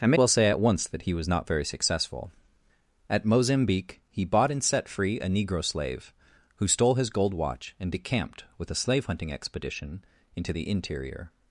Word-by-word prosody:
I - - +4
may 125 - +7
well 125 -1 +7
say 110 -3 +7
at 105 0 +2
once 110 -8 +3
that - - -9
he 90 - -3
was 85 0 -4
not 85 -2 0
very 75 -3 -1
successful. - - -1 0.8
At - - 0
Mozambique 120 -5 +2
he 95 - -3
bought 105 +9 +4
and 140 -3 -3
set 140 - +2
free 100 +4 -2
a 90 - -4
negro 95 -3 -1
slave, 65 -4 -4 0.4
who 100 - -1
stole 120 +7 +6
his 130 -3 0
gold 100 -2 0
watch 75 -8 -5
and - - -5
decamped - - -4
with - - -9
a - - -6
slave 130 +3 +1
hunting 80 -3 -5
expedition 75 +5 -8 0.3
into 85 +1 -5
the 85 +2 -6
interior. 85 -4 -5
95 Hz, 195 wpm, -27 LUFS, 85-120 Hz, 0.8 s, may